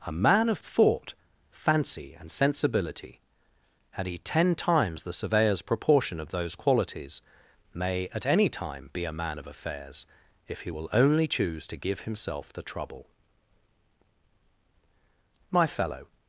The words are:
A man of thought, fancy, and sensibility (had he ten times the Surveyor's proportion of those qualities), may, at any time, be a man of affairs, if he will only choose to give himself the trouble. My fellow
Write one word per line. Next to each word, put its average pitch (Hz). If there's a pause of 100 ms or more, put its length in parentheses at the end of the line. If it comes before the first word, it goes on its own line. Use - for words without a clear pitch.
A 80
man 156
of 196
thought, - (380)
fancy, 135
and 82
sensibility 110 (720)
(had 95
he 90
ten 170
times 117
the 87
Surveyor's 107
proportion 123
of 78
those 87
qualities), 92 (500)
may, 92
at -
any 175
time, 69
be 87
a 80
man 80
of 73
affairs, 71 (400)
if -
he 90
will 78
only 147
choose 82
to -
give 92
himself 85
the -
trouble. 67 (2500)
My 175
fellow 71 (200)